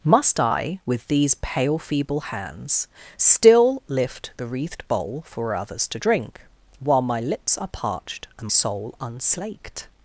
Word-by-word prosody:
Must 225 - +5
I, 145 +10 -1
with 120 -1 -4
these 145 -2 +3
pale, 140 +4 -1
feeble 145 -2 -3
hands, - - -4 0.3
still 235 +4 +7
lift 130 -3 -4
the 125 - -8
wreathed 130 +7 -7
bowl 145 +5 -4
for 115 -2 -5
others - - -3
to - - -7
drink, - - -1 0.4
while 135 -2 +2
my 120 -2 -2
lips 115 - -1
are - - -6
parched - - -8
and 110 - -11
soul 105 +1 +1
unslaked 135 - -5
135 Hz, 145 wpm, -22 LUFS, 120-160 Hz, 0.4 s, still